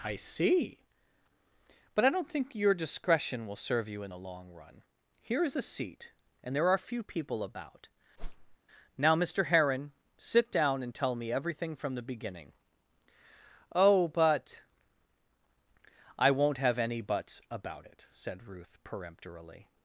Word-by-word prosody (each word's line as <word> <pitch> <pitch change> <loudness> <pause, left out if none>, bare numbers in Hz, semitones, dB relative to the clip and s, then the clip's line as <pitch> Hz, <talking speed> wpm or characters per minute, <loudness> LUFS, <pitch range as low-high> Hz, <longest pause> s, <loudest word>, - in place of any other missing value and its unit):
"I - - -4
see. 365 -1 +2 1.1
But 215 - +4
I - - +9
don't 360 +4 -3
think 280 -5 -4
your 205 -1 +4
discretion 160 -7 0
will 100 -1 -8
serve 115 -3 -1
you 105 -1 -8
in 100 -2 -10
the 90 -1 -12
long 90 -1 -13
run. 80 -3 -21 0.4
Here 260 +9 0
is 290 - -3
a - - 0
seat, 470 -1 -3 0.3
and 125 - -7
there 155 +5 +3
are 190 +1 +5
few 240 +5 -6
people 160 - -5
about. - - -11 1.1
Now, 155 +3 +6
Mister 180 +3 +1
Heron, 145 -4 +3 0.2
sit 235 0 +3
down 135 -3 +2
and 120 -1 -8
tell 130 -1 -1
me 115 -1 -6
everything 160 +3 -4
from 135 -1 -5
the 125 - -6
beginning." 100 - -9 1.2
"Oh, 185 -1 +6
but" 160 -1 +1 1.6
"I 140 - +7
won't 145 0 +2
have 125 -2 +1
any 115 0 -1
'buts' 105 - -4
about - - -10
it," - - -20
said 95 - -9
Ruth, 90 -5 -17
peremptorily. 85 -1 -13
140 Hz, 150 wpm, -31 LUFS, 115-180 Hz, 1.6 s, I